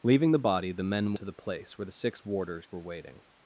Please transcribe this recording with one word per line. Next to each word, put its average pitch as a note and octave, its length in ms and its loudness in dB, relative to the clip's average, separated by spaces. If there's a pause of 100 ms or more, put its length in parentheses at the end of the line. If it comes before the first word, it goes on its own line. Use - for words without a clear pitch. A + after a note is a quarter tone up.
Leaving C#3 280 6
the D#3 80 6
body, F#2 320 2
the F2+ 100 -6
men G2+ 340 0
to G2+ 100 -8
the F#2+ 80 -8
place - 460 -10
where G2+ 80 -6
the F#2+ 40 -12
six - 360 -6
warders F2+ 440 -4
were F2+ 120 -10
waiting. E2 400 -12 (240)